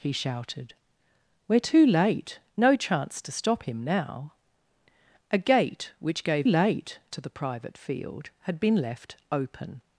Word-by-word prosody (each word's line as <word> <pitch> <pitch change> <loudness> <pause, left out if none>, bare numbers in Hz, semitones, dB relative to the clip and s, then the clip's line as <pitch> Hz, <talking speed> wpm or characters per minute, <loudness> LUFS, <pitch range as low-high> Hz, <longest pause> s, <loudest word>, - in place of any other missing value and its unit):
he 145 - -3
shouted. 125 -1 -6 0.7
"We're 230 +3 +5
too 315 +6 +7
late. 205 - +2 0.2
"No 260 +5 +6
chance 260 - -3
to - - -12
stop 225 +1 -1
him 115 -3 -7
now." 155 -6 -3 1.0
A 205 - +3
gate 240 +4 +2
which 160 +1 -4
gave 150 -3 +1
late 180 +6 +2
to - - -9
the - - -10
private - - -8
field - - -9
had 185 -4 -6
been 220 +5 +3
left 120 - -5
open. 135 -2 -6
165 Hz, 145 wpm, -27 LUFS, 135-220 Hz, 1.0 s, too